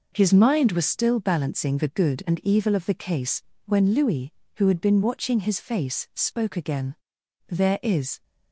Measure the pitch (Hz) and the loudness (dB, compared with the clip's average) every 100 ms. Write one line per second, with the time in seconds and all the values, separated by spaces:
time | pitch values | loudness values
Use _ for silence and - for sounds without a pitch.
0 | _ - 190 190 233 302 247 175 160 - | _ 0 4 6 6 4 2 0 -4 -2
1 | 233 240 196 165 139 - 143 139 147 - | 0 0 0 -2 -2 -4 -2 -2 -2 0
2 | 160 135 - 170 202 208 208 202 175 196 | 0 0 -2 -2 0 0 2 -2 -2 -6
3 | - 156 127 - - - - 202 196 233 | -4 -4 -4 -8 -12 -20 -2 2 2 2
4 | 285 139 131 _ - - 196 175 202 202 | 0 -2 -6 _ -20 0 0 2 2 2
5 | 208 240 - 240 185 196 - 226 131 - | 0 -4 -2 -2 -2 -4 -4 -4 -4 -6
6 | - - - - 220 180 156 143 131 - | -10 -8 -6 -4 -4 -4 -4 -4 -4 -8
7 | _ _ _ _ _ 170 190 196 233 170 | _ _ _ _ _ 0 0 0 0 -2
8 | 131 - _ _ _ | -2 -10 _ _ _